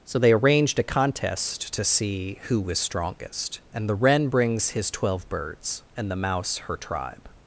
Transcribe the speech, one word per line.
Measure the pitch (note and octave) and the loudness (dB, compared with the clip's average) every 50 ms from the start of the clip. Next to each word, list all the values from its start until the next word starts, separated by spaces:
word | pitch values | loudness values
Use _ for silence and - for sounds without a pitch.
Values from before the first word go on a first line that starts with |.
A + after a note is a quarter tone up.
| _ | _
So | - - C3 | -2 0 6
they | A#2+ A#2 A2+ | 8 8 8
arranged | G#2+ B2 C#3 D3 D3 D3+ C#3 - - | 8 6 6 6 6 4 4 2 0
a | A#2 | -2
contest | - - C#3 C3+ C#3 C3+ - - F#2 F#2 - - - - - - - - | 0 2 2 2 2 0 -2 -4 -4 -2 -4 -6 -8 -6 -8 -8 -6 -4
to | - G2+ | -2 0
see | - - - A2 G2+ G2 F#2+ F#2 F#2+ G2 - - | 0 0 0 0 -2 -2 -4 -4 -6 -8 -10 -2
who | - B2+ A2 | 0 0 0
was | F#2+ F2+ E2+ - | 0 0 -2 -2
strongest, | - - - F2+ E2+ F2 - - - - - - - - - - - - - | -4 -2 -2 -2 -2 -2 -4 -8 -12 -10 -8 -8 -8 -8 -10 -12 -16 -10 -8
and | A#2 G#2+ G#2 | -4 -2 -2
the | G#2 | 0
wren | G2 A#2+ C3 C#3+ D3 D3+ C3+ | 4 4 4 6 4 2 2
brings | C3 B2+ A#2+ A#2 A2+ A2 - - | 2 2 4 4 2 0 -2 -2
his | - A#2 G2 - | -2 -4 -4 -4
twelve | - - - G2+ F#2+ F#2+ - | -4 -2 -2 -2 -2 -2 -4
birds, | - F#2+ E2 D2 D#2 - - - - - - - _ - | -6 -6 -6 -6 -6 -10 -10 -8 -8 -8 -8 -12 _ -8
and | A#2+ A2 G2 | -6 -4 -4
the | F#2 | -2
mouse | F#2+ F#2+ F#2+ F#2 F2+ F2+ - - - | -2 -2 -2 -2 -2 -2 -4 -8 -8
her | - - E2+ | -6 -8 -8
tribe. | - - - F2 D2 C2 B1 - - - - - - - | -8 -6 -6 -6 -6 -6 -8 -12 -14 -20 -20 -20 -20 -20